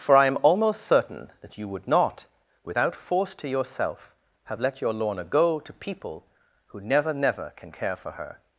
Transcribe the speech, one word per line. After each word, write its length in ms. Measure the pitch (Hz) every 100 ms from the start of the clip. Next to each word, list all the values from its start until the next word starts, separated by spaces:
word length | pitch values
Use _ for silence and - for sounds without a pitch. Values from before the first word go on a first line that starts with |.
For 140 | - 139
I 80 |
am 140 | 135 135
almost 400 | 151 190 220 208
certain 480 | - 139 - 69 62 _
that 160 | - -
you 80 | 104
would 200 | 95 120
not, 380 | 160 131 - - _ _ _
without 300 | - 120 147
force 400 | - - 185 190
to 120 | - 143
yourself, 680 | 135 127 - 90 - - _ _ _
have 140 | - 110
let 220 | 127 135
your 140 | 120
Lorna 320 | 110 110 95 87
go 340 | 143 170 160
to 140 | -
people 500 | - - 190 92 80 _ _ _ _ _
who 120 | 104
never, 320 | 101 139 151
never 400 | 143 139 110 76
can 160 | - 85
care 280 | - 101 92
for 140 | -
her.' 280 | 80 76 - _